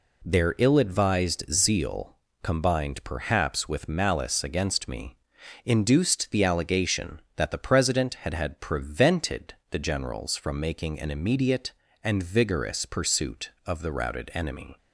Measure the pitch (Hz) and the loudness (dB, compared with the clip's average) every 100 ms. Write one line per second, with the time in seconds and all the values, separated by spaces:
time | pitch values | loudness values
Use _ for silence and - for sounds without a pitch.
0 | _ _ 87 87 85 - 123 147 104 92 | _ _ 0 4 4 4 4 6 4 2
1 | 98 92 90 - - 73 - 104 60 50 | 2 2 0 -2 -2 0 2 2 0 -6
2 | - _ _ _ - 80 87 80 73 67 | -10 _ _ _ -4 0 2 2 -2 -6
3 | - 67 - 110 71 - - 76 - 78 | -8 -8 0 0 0 -2 -4 -6 -4 0
4 | 98 80 60 - 71 85 98 - - 64 | 0 0 -2 -4 -2 -2 0 -2 -4 -10
5 | 62 _ _ _ - - - 113 101 143 | -10 _ _ _ -20 -10 2 2 6 4
6 | 180 - - 107 92 87 82 92 90 - | 4 -2 0 2 4 2 2 0 2 -2
7 | - 76 _ - 78 76 - 131 131 127 | -6 -14 _ -4 -2 -2 4 4 6 2
8 | 127 - - 80 73 - - 76 69 76 | -2 -4 -6 -4 -4 -6 -4 -4 -4 4
9 | 139 180 - 60 - - _ 85 76 71 | 4 4 -2 -6 -10 -20 _ -4 -2 -4
10 | 64 55 58 - 76 71 80 80 82 76 | -4 -6 -6 -4 -4 -2 -4 -4 -6 -4
11 | 76 73 90 131 127 127 - _ _ _ | -6 -2 0 2 2 0 -4 _ _ _
12 | 110 101 87 107 113 82 52 - - - | -2 0 2 2 4 0 -2 -6 -6 -4
13 | 82 - 71 57 - _ - 80 82 67 | -2 -2 -2 -6 -14 _ -8 -4 -4 -4
14 | 60 60 - 85 76 62 - - _ | -4 -6 -6 -4 -4 -6 -12 -20 _